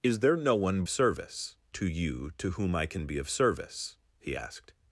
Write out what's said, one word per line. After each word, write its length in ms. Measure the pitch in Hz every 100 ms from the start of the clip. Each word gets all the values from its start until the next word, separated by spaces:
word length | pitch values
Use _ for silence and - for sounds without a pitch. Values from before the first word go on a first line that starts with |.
"Is 160 | 127 113
there 180 | 131 165
no 180 | 143
one 280 | 110 95 95 90
service 680 | - 120 80 - - - _ _
to 140 | - 95
you 460 | 82 82 62 71 -
to 140 | 98
whom 240 | 92 95 85
I 100 | 78
can 200 | 92 73
be 120 | 73
of 100 | 69
service?" 720 | - 123 - - - - - _ _
he 160 | -
asked. 400 | 65 58 - - _ _